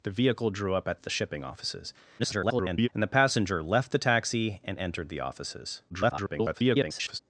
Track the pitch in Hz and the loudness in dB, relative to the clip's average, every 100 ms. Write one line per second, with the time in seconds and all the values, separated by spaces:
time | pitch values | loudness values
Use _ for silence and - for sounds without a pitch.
0 | 104 98 127 113 117 95 98 95 87 87 | -4 2 2 2 -2 0 0 0 0 -6
1 | - - 107 73 65 64 - - - - | -4 -4 -4 -4 -8 -8 -10 -10 -14 -16
2 | - - - 104 95 123 92 90 117 - | -20 -6 -2 0 2 2 0 2 0 2
3 | 107 135 135 123 95 90 78 113 - 147 | 2 4 4 4 2 0 2 2 2 0
4 | 131 117 - 120 110 95 - 95 92 85 | 2 2 2 -2 -2 -4 -8 -4 -4 -4
5 | 73 76 65 - 71 - - - _ 87 | -8 -6 -6 -6 -12 -10 -12 -14 _ 2
6 | 117 - 98 73 76 - 127 127 78 - | 2 2 -4 0 -2 2 4 4 2 -2
7 | - - | -6 -6